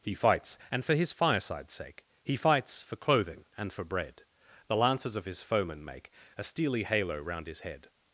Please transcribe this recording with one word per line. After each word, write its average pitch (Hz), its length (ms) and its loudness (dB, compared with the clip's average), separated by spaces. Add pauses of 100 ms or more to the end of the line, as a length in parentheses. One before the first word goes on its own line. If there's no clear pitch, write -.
He 101 120 -4
fights, - 440 4 (140)
and 127 140 -2
for 156 100 2
his 165 160 0
fireside's 95 600 0
sake; - 320 -14 (180)
He 139 120 0
fights 143 460 2
for - 140 -10
clothing 107 500 2 (120)
and 101 160 -6
for 98 100 -8
bread: 82 400 -6 (440)
The 110 80 2
lances 123 400 2
of 101 100 -4
his 92 160 -8
foemen 85 420 0
make 65 280 -14 (260)
A 101 60 -6
steely 131 400 -2
halo 95 360 0
round 80 280 -6
his 80 140 -12
head. 71 280 -12 (240)